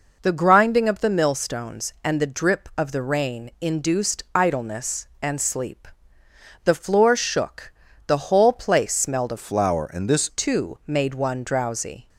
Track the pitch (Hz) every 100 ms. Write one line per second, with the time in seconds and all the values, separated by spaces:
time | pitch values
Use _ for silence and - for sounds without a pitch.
0 | _ _ 185 160 175 190 226 233 220 208
1 | 220 185 151 135 - 120 117 110 - -
2 | 156 156 147 127 165 196 - - 143 139
3 | 127 147 139 120 120 _ 170 160 160 180
4 | 208 - - 185 180 135 113 107 - -
5 | - - 143 143 - 131 123 - - -
6 | _ _ _ _ - - - 165 - 202
7 | 226 240 - - - - - _ - -
8 | - 143 - 190 226 240 - 170 107 -
9 | - 131 123 113 - 104 98 85 76 87
10 | 98 147 - - - 233 95 - - 147
11 | 135 131 131 127 120 131 120 113 - 78
12 | -